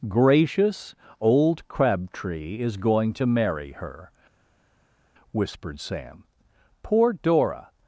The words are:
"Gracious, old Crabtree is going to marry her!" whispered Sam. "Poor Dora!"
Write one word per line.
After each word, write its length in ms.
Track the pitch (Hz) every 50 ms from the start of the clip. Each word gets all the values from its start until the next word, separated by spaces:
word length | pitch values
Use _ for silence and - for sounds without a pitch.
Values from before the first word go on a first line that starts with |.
| -
"Gracious, 880 | 107 92 117 127 135 139 151 165 - - - 202 214 202 - - - - _ _ - - _
old 480 | 110 110 120 143 151 160 165 - -
Crabtree 920 | _ - - 139 123 101 90 92 92 - - - 95 85 80 87 90 98 117
is 180 | 120 120 104
going 360 | 98 98 113 107 110 110 113 104
to 140 | - 135
marry 460 | 123 117 117 110 101 82 73 73 71 -
her!" 380 | - - 73 65 76 87 - _ _ _ _ _ _ _ _ _ _ _ _ _ _ _ _ _ _ _ _ _ _ _ _
whispered 460 | - 110 101 - - - - 87 73 71
Sam. 460 | - - 95 78 65 60 - - - _ _ _ _ _ _ _ _ _ _ _
"Poor 320 | - - 214 220 226 240
Dora!" 560 | 214 - - 160 170 156 127 95 67 60 - - _ _ _